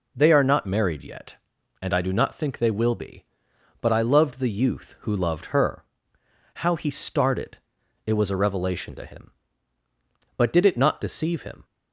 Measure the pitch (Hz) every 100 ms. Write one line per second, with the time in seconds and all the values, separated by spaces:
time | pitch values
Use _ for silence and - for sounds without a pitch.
0 | _ 123 156 151 131 143 98 101 98 76
1 | 69 - - - _ _ _ _ 92 90
2 | 90 98 131 - 147 - 117 104 120 107
3 | - - _ _ _ _ _ _ 117 113
4 | 117 143 156 131 127 101 127 78 - -
5 | - 101 87 80 - 143 101 - _ _
6 | _ _ _ _ _ - 175 170 147 -
7 | - - 131 123 - - _ _ _ _
8 | - 107 101 95 101 95 92 90 - -
9 | - - - _ _ _ _ _ _ _
10 | _ _ _ - 120 170 185 120 139 -
11 | 98 - 160 170 - - - _ _